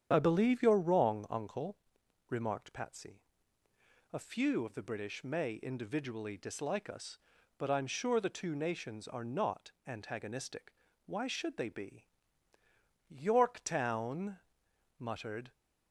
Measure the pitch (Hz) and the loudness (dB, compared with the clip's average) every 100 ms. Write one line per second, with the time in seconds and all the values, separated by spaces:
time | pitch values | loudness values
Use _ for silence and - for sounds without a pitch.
0 | _ 160 160 170 233 247 233 208 165 180 | _ 6 6 6 4 6 6 6 6 6
1 | 117 107 104 113 104 127 170 - _ _ | 6 2 -4 -4 -4 -6 -6 -8 _ _
2 | _ _ _ 123 113 104 - - - - | _ _ _ -2 0 -2 -6 -10 -10 -10
3 | - - _ _ _ _ _ _ _ _ | -16 -20 _ _ _ _ _ _ _ _
4 | _ 156 - - 285 220 110 - 101 107 | _ -10 -6 0 2 2 -2 -6 -6 -4
5 | 104 - 135 160 135 110 - 127 110 151 | -4 -6 -4 -2 -2 -4 -6 -6 -4 -4
6 | 131 110 107 101 110 - 143 202 - - | -4 -6 -6 -6 -8 -6 -4 -4 -4 -12
7 | - - _ _ _ _ 139 139 131 - | -12 -16 _ _ _ _ 0 0 0 -2
8 | 247 233 196 - 180 143 160 170 - 107 | 2 2 0 -4 -4 -2 -2 -2 -8 -10
9 | - 123 117 131 107 - - _ - 113 | -8 -6 -4 0 0 -2 -12 _ -10 -10
10 | 101 113 104 123 - - - _ _ _ | -6 -8 -6 -8 -8 -12 -14 _ _ _
11 | - 180 254 - 339 - 120 - 98 110 | -8 -6 -4 -4 -6 -4 -6 -6 -10 -12
12 | _ _ _ _ _ _ _ _ _ _ | _ _ _ _ _ _ _ _ _ _
13 | _ 143 165 240 240 - - 165 120 113 | _ -4 4 6 6 4 -2 2 2 2
14 | 117 151 202 190 _ _ _ _ _ _ | 0 -2 -6 -8 _ _ _ _ _ _
15 | 120 104 113 107 127 _ _ _ _ | -6 -6 -6 -8 -10 _ _ _ _